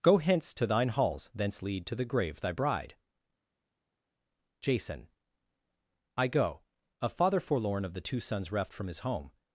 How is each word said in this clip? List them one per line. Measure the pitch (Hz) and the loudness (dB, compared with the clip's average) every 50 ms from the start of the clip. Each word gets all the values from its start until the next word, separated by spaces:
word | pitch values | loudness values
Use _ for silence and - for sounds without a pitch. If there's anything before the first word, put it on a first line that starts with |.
| - | 8
Go | 170 196 | 8 6
hence | 185 151 170 185 165 - - - | 6 6 4 2 2 2 -2 0
to | - 123 | 0 0
thine | 101 107 113 127 127 | 2 4 2 2 2
halls, | 107 139 127 92 73 73 - - - | 2 2 2 2 0 -4 -10 -10 -4
thence | 107 104 101 98 - | -2 -2 -2 -2 -2
lead | 92 101 101 95 87 | -4 -2 -4 -4 -4
to | - - | -4 -4
the | 113 127 | -4 -4
grave | 120 139 123 95 80 73 - | -2 0 0 0 0 -4 -4
thy | - 92 87 | -6 -4 -2
bride! | - 131 147 123 82 - - - _ _ _ _ _ _ _ _ _ _ _ _ _ _ _ _ _ _ _ _ _ _ _ _ _ _ _ _ _ _ _ _ _ | -2 -2 -2 -2 -4 -6 -10 -18 _ _ _ _ _ _ _ _ _ _ _ _ _ _ _ _ _ _ _ _ _ _ _ _ _ _ _ _ _ _ _ _ _
Jason. | - 131 131 113 - - 82 64 - - _ _ _ _ _ _ _ _ _ _ _ _ _ _ _ _ _ _ _ _ _ | 0 0 2 2 0 -4 -6 -10 -12 -20 _ _ _ _ _ _ _ _ _ _ _ _ _ _ _ _ _ _ _ _ _
I | - 131 | -2 -2
go, | 127 127 151 117 85 76 - _ _ _ _ _ _ _ _ | 2 2 0 0 0 -2 -8 _ _ _ _ _ _ _ _
a | - 120 | -4 -4
father | - - 175 185 190 180 | 0 2 2 4 4 0
forlorn | - - 151 123 110 104 101 98 98 | 0 0 0 2 2 0 0 0 -2
of | 90 87 | -4 -6
the | 95 | -6
two | - - 135 120 | -6 -4 -4 -4
sons | - - - 98 95 85 | -4 -4 -4 -4 -4 -2
reft | 104 104 95 - | -2 -2 -2 -4
from | - - 101 | -6 -8 -8
his | 90 85 - | -6 -6 -6
home | - 131 123 85 71 69 _ _ _ _ | -6 -6 -6 -6 -8 -12 _ _ _ _